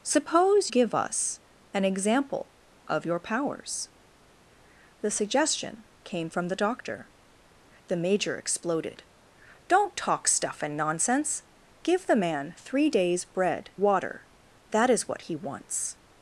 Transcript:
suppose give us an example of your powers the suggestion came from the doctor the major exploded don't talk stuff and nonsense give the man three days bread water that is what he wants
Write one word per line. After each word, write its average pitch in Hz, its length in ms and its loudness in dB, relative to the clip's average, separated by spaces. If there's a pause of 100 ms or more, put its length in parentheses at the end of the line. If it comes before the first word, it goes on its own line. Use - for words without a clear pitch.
suppose 359 680 4
give 247 280 2
us - 460 -2 (320)
an 196 120 0
example 202 680 0 (340)
of 151 180 -2
your 170 140 -2
powers - 680 -6 (1080)
the 208 100 -2
suggestion 226 720 -2 (200)
came 165 260 -6
from 175 180 -4
the 190 80 -4
doctor 202 540 -6 (760)
the 185 80 0
major 175 400 0
exploded - 680 -4 (640)
don't 403 280 2
talk - 320 -2
stuff - 340 -2
and 147 140 -6
nonsense 160 680 -2 (380)
give 359 240 0
the 320 100 4
man 165 420 0
three 294 320 0
days 180 340 2
bread 180 560 -2
water 185 480 2 (420)
that 226 200 4
is 233 180 2
what - 160 -6
he 170 120 -6
wants - 640 -8 (240)